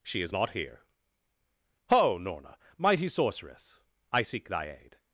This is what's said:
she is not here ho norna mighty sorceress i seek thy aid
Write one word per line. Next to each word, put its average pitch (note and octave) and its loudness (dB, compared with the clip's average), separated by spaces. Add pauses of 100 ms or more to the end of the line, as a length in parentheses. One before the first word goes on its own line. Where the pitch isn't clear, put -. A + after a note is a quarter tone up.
she - -4
is E2+ -4
not F#2+ 0
here C2+ -8 (1080)
ho D#3 6
norna E2 -8 (180)
mighty F3+ 2
sorceress - -4 (320)
i B2 2
seek - -6
thy D#2 -4
aid C#2 -18 (160)